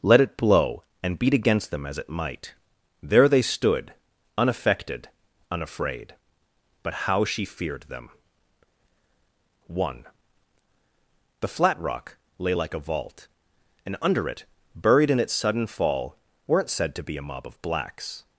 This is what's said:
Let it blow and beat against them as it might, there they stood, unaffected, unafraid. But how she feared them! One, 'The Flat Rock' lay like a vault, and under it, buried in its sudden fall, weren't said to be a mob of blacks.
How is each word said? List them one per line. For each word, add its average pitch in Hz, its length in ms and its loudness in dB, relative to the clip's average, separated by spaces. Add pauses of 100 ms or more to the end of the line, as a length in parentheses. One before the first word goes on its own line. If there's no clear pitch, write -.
Let 113 180 8
it 135 160 0
blow 82 460 4 (200)
and 90 160 -2
beat 127 140 2
against 110 380 2
them 71 140 -6
as 71 120 -8
it - 120 -10
might, 78 460 -8 (480)
there 113 240 8
they 139 140 6
stood, 87 520 0 (440)
unaffected, 107 720 0 (420)
unafraid. 73 640 -6 (680)
But 95 100 -6
how 98 320 0
she 104 200 -4
feared 76 380 -8
them! 60 260 -14 (1600)
One, 82 400 -4 (1300)
'The - 80 -4
Flat 170 320 0
Rock' 65 380 -8 (200)
lay 92 160 -2
like 85 220 -2
a 82 60 -6
vault, 73 480 -8 (580)
and 95 160 -8
under 139 260 0
it, - 160 -10 (300)
buried 135 360 4
in 127 100 2
its - 140 -2
sudden 113 320 0
fall, 69 520 -4 (300)
weren't 156 220 0
said 78 260 -4
to 73 80 -8
be 76 120 -6
a 71 60 -8
mob 67 240 -10
of 65 160 -16
blacks. - 640 -6 (160)